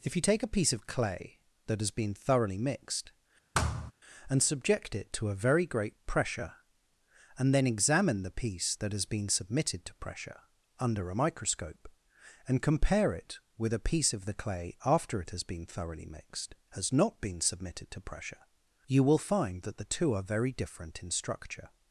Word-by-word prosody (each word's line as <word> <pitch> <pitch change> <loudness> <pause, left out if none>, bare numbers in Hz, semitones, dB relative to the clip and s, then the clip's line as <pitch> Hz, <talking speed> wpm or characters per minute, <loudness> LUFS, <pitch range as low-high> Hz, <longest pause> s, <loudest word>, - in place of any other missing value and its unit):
If - - -4
you 175 - +1
take 205 +8 +4
a 255 - -4
piece 170 -10 +5
of 110 -6 -7
clay - - -4 0.3
that 110 -1 -1
has 105 -2 0
been 105 -3 -3
thoroughly 110 -3 +2
mixed, 125 +2 -3 1.2
and 135 0 +4
subject 155 - +3
it 100 - -7
to 110 - -2
a 100 - -2
very 130 - +4
great 110 -8 -3
pressure, - - -2 0.8
and 135 +1 +3
then 135 -1 +6
examine 120 - +4
the 95 -1 -10
piece 100 -8 0
that 105 -1 -4
has 100 -3 +1
been 105 0 -4
submitted 110 - +1
to 90 - -11
pressure - - -11 0.4
under 110 -8 -1
a 90 - -7
microscope 135 - -1 0.6
and 130 0 +2
compare 180 +6 +3
it - - -10 0.2
with 115 0 0
a 115 - -4
piece 160 -7 +4
of 100 -5 -8
the 105 0 -5
clay 90 -4 -7
after 150 -7 +3
it 85 - -11
has 90 -1 -5
been 85 -2 -9
thoroughly 80 -3 -9
mixed, 80 -1 -9 0.2
has 100 +5 -1
not 210 +10 +4
been 90 -7 -7
submitted 90 0 -1
to - - -11
pressure, - - -12 0.4
you 135 0 +6
will 150 +3 +7
find 105 - -1
that 105 - -9
the 105 - -12
two 160 -8 +2
are 95 -1 -2
very 110 +6 0
different 90 -8 -9
in 90 - -12
structure. 85 - -4
110 Hz, 180 wpm, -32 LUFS, 95-140 Hz, 1.2 s, will